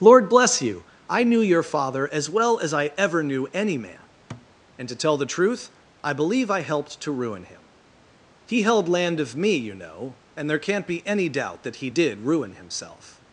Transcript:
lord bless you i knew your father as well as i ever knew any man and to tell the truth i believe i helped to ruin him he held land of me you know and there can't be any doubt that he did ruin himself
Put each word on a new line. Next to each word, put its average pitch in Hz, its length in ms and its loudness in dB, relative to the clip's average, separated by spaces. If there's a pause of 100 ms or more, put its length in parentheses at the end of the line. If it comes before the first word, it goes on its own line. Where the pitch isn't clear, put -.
lord 226 260 10
bless 240 340 4
you 98 220 -4 (240)
i 214 140 0
knew 233 180 4
your 175 200 4
father 139 500 -2
as 151 180 -4
well 226 300 2
as 160 120 -4
i 147 240 -2
ever 175 240 0
knew 135 320 -4
any 190 240 -2
man 98 300 -12 (720)
and 123 80 -10
to 120 80 -12
tell 151 220 0
the 139 80 -2
truth 196 460 -2 (340)
i 147 80 -2
believe 196 360 0
i 196 120 -2
helped 147 400 -6
to 151 100 -6
ruin 117 320 -6
him 87 200 -20 (840)
he 233 140 0
held 208 260 2
land 175 320 0
of 127 160 -4
me 185 220 0
you 107 180 -6
know 95 400 -14 (220)
and 147 120 -6
there 151 80 0
can't 190 300 -4
be 170 180 -8
any 196 220 -2
doubt 120 360 -6
that 117 140 -10
he 131 120 -8
did 123 340 -2
ruin 123 320 -2
himself - 800 -16